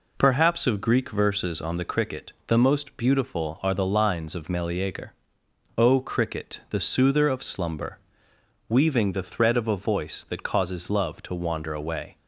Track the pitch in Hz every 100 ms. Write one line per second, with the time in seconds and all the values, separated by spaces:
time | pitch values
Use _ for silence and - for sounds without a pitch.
0 | _ _ 139 127 165 170 - 101 113 123
1 | 127 104 104 98 90 82 82 85 87 -
2 | 107 76 - _ - 117 131 139 - -
3 | 120 135 120 87 78 80 95 95 95 104
4 | 107 87 76 87 78 87 85 87 95 95
5 | - _ _ _ _ _ _ - 120 131
6 | 131 - - - - - - 101 - -
7 | 135 139 147 131 - - 85 78 80 -
8 | _ _ _ _ _ _ _ 120 160 131
9 | 101 95 - - 113 120 110 98 113 101
10 | 76 - - 90 - 101 92 90 - 104
11 | 85 78 - 90 85 82 80 76 78 80
12 | 82 _